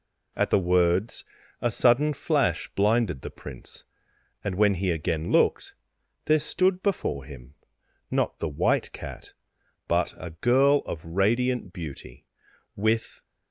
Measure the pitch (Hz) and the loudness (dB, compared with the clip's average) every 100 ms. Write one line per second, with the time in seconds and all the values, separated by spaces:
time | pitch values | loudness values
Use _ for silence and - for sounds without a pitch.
0 | _ _ _ - 104 101 87 90 85 90 | _ _ _ -4 2 2 4 4 6 2
1 | 113 - - - - _ 117 - 123 123 | -2 -10 -10 -20 -20 _ -4 2 4 4
2 | 151 147 - 151 101 80 - - 104 117 | 0 -2 0 2 2 0 -8 0 2 2
3 | 104 71 76 - - 62 - - _ _ | 0 -4 -8 -8 -10 -10 -12 -16 _ _
4 | _ _ _ _ 101 90 104 90 95 80 | _ _ _ _ -6 2 2 4 0 0
5 | 90 80 85 160 92 - - _ _ _ | 0 -2 2 2 2 -2 -20 _ _ _
6 | _ _ - 156 - - 185 185 202 - | _ _ -2 0 0 0 0 0 -4 -2
7 | 90 71 67 65 64 _ _ _ _ _ | -4 -4 -8 -10 -12 _ _ _ _ _
8 | _ 120 123 _ 80 73 98 135 - - | _ -2 -2 _ -6 0 0 0 -4 -10
9 | 73 57 - _ _ _ _ _ - 87 | -8 -8 -16 _ _ _ _ _ -2 0
10 | 85 - 87 80 120 127 139 143 - 82 | 0 -6 -10 -4 0 4 4 2 -2 -8
11 | 82 87 98 117 123 127 87 - 78 67 | -4 0 2 2 0 -2 -6 -6 -6 -6
12 | 65 62 _ _ _ _ _ - 107 113 | -14 -16 _ _ _ _ _ -2 2 2
13 | - - _ _ _ | -2 -20 _ _ _